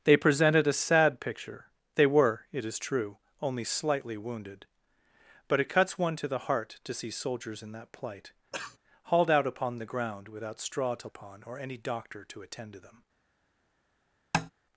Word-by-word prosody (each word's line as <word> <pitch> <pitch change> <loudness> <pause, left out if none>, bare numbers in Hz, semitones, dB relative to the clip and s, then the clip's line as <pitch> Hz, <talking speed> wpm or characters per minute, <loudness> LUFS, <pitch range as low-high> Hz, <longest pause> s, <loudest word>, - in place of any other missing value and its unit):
They 150 -1 +9
presented 155 +1 +6
a 145 - +4
sad 155 -4 +5
picture. - - -9 0.3
They 150 - +8
were, 135 -6 +4
it 120 - -5
is 110 - -4
true, 105 -6 -3 0.2
only 130 -5 -3
slightly 140 -4 -1
wounded; 105 -3 -10 0.8
but - - +3
it 140 - +1
cuts 190 0 +3
one 170 -3 0
to 145 - -4
the 130 -3 -3
heart 110 -2 -3
to 130 - -6
see 115 -1 -7
soldiers 115 -2 -6
in 110 -1 -13
that 115 +1 -15
plight, 105 -7 -12 0.7
hauled 170 0 +3
out 145 -3 +5
upon 125 -2 -4
the 115 - -9
ground 110 -4 -6
without 110 0 -10
straw 130 -3 -2
to - - -13
upon 100 +1 -16
or 120 +3 -11
any 130 -2 -9
doctor 115 -3 -8
to - - -15
attend 110 -3 -13
to 95 - -17
them. - - -26
120 Hz, 170 wpm, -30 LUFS, 110-145 Hz, 0.8 s, They